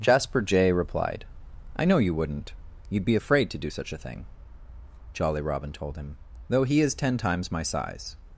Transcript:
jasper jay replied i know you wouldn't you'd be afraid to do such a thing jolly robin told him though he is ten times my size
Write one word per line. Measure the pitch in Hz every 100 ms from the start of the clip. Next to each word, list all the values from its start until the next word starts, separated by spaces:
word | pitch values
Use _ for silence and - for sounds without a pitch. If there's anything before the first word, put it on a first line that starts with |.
jasper | 113 135 - 131
jay | 98 95 92
replied | 87 85 82 82 - - - - - - -
i |
know | 170 185
you | 92
wouldn't | 80 76 73 - - - - -
you'd | 101
be | 98
afraid | 107 - 143 110
to | 78
do | 76
such | - -
a | -
thing | - 53 - - - - - - - - -
jolly | - 82 76
robin | 73 71 73
told | 71 73 73
him | 71 73 - - -
though | 127
he | 131 147
is | 147
ten | - 139 123
times | 92 90 90
my | 85
size | 78 76 50 50 - - -